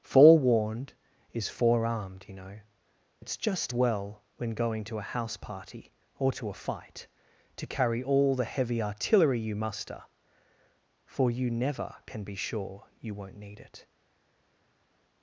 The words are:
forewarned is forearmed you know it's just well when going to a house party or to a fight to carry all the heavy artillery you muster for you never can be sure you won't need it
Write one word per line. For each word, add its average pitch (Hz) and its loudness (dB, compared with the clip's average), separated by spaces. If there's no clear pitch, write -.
forewarned 127 6
is 113 -4
forearmed 113 0
you 95 -12
know 95 -12
it's - -10
just - -4
well 107 0
when 117 -4
going 110 -2
to 110 -6
a 101 -6
house 117 -6
party - -12
or 135 2
to 110 -6
a 95 -6
fight - -8
to 135 -8
carry 120 0
all 139 2
the 127 0
heavy 120 0
artillery 123 2
you 110 -4
muster - -6
for 127 0
you 123 -2
never 120 -4
can 107 -8
be 98 -10
sure 98 -6
you 107 -8
won't 101 -10
need 101 -16
it - -20